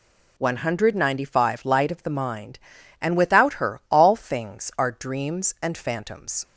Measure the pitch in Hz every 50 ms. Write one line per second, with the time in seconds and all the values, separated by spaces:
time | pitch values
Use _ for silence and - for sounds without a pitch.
0 | _ _ _ _ _ _ _ _ 135 123 123 120 - 160 175 170 214 226 214 196
1 | 151 139 135 135 139 - - 127 120 113 110 117 - 131 131 131 143 147 175 _
2 | _ 165 147 139 135 127 113 107 104 107 127 - _ - - - - - _ _
3 | - 165 175 175 180 175 190 202 247 285 - - 127 104 110 - _ _ - 151
4 | 165 185 220 - - - 147 123 113 104 95 - - - _ - 131 123 113 _
5 | - 131 131 135 139 147 165 185 185 - - _ - 165 165 - - 131 120 110
6 | - - 98 - - - - - - _ _